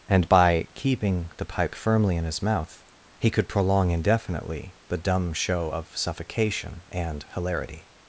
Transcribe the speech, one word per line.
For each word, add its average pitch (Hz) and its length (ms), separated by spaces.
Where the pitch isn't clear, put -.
And 95 200
by 90 460
keeping 95 640
the 92 80
pipe - 300
firmly 107 400
in 82 100
his 80 160
mouth 95 420
he 117 100
could 107 180
prolong 95 440
indefinitely 85 840
the 90 100
dumb 92 340
show 85 380
of 80 280
suffocation 85 920
and 80 440
hilarity. 85 560